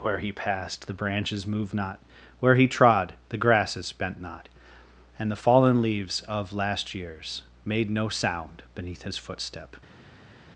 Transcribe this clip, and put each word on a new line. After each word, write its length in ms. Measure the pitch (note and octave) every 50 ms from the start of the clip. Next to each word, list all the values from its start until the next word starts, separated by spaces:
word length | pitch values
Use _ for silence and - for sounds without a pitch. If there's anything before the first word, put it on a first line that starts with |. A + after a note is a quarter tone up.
Where 160 | - A2 G2+
he 140 | F#2 G2 G#2
passed, 560 | F#2+ - - G#2 G2 F#2+ F2+ F2 - - -
the 60 | - G2+
branches 520 | F#2 G#2+ G2+ G2 G#2 G2 - G#2 G2+ F#2
moved 280 | G#2 G#2+ G#2+ G#2+ F#2+ -
not, 260 | G#2 G2 F#2+ G2 - _ _ - - - - _ _
Where 160 | - B2+ B2+
he 120 | B2+ C3
trod, 460 | B2+ - - B2+ A#2+ A2 G2 F#2 F2 - - _ _
the 80 | A2
grasses 540 | G#2+ A2 A#2+ A2+ G#2 G2 - - F#2+ F2+ -
bent 300 | - - G2 F#2 F#2 F2
not, 280 | F2+ E2+ - D#3+ - - _ - - - - - - - - - - _ _ -
And 120 | A2 G#2+
the 40 | G#2
fallen 460 | - - B2 B2 C3 C3 B2+ B2 A#2+
leaves 420 | A2+ A2+ G#2+ G#2 G2 F2 - - -
of 260 | - G#2+ G#2 G2+ F#2 G2+
last 420 | G#2 G2 G2+ G2+ G2 - - -
years 480 | G2 F2+ E2 D#2+ D#2 - - - - - - - _ -
Made 240 | G#2+ G#2+ A2+ A2+ G#2
no 200 | G#2+ A2 A2 G#2+
sound 540 | - - - G2+ F2 E2+ D#2+ E2 E2+ - - - _
beneath 300 | - F2+ F2+ F2 - -
his 140 | G2 F2+
footstep. 580 | - - - F2+ - - - - E2 D#2 - - - - - - - - - - - - - - - - - -